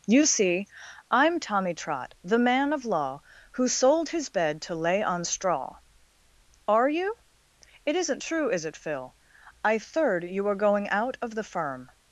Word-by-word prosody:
You 265 +9 +7
see 200 - +4 0.4
I'm 310 +8 +5
"'Tommy 195 - -1
Trot, 155 -1 -7
the 225 +6 +2
man 255 +4 +3
of 290 -5 -4
law, 145 -9 -2 0.3
Who 255 0 0
sold 280 +5 +4
his 325 -5 -4
bed 155 -2 -1
to 180 - -6
lay 170 +5 +1
on 175 -1 -1
straw.'" - - -1 0.9
"Are 225 +5 +5
you? 370 +9 -1 0.7
It 295 +3 0
isn't 320 -9 -1
true, 320 -3 -1
is 175 -3 -1
it, 160 -1 -7
Phil? 130 -5 -8 0.5
I 220 +1 +3
third 275 - 0
you 190 +3 -4
were 205 0 +1
going 205 0 +2
out 225 +6 0
of 240 -2 -6
the 220 - -3
firm." 145 -10 -6
210 Hz, 170 wpm, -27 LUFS, 175-275 Hz, 0.9 s, You